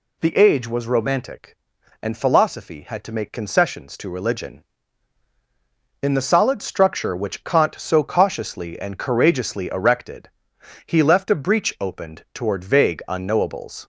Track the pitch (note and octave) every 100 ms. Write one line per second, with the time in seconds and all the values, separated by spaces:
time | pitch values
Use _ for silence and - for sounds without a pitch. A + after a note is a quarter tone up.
0 | _ _ E3 E3+ G#3 C#3+ A2+ A#2+ A#2 B2
1 | A#2 C3+ - C2 - _ _ _ _ _
2 | A2+ A2 C3 D#3 G#3 - - D2+ - A2
3 | - A2 G#2 - G#2 - F3 - C#2 -
4 | G2 F2+ G#2 A#2 C#2 B1 _ _ _ _
5 | _ _ _ _ _ _ _ _ _ _
6 | C#3+ C#3 C3 F3 A3+ A#3+ - - F#3+ -
7 | G2+ F2+ F#2+ - - E3+ D#3 - - D#3+
8 | - - G3 - G#2 - F2 E2+ G2+ F#2+
9 | - A#2+ D#3 C3+ A2+ G2+ F2+ F#2+ G#2 B2
10 | - C2 - _ _ _ - - - E3
11 | D3 F#3 - F3 C#3 A3 - - G2 -
12 | E2 D#2 _ - A2+ F#2+ F#2+ C#3 A2+ E2
13 | - F#2 F#2 A2 F2 C#2+ G1+ -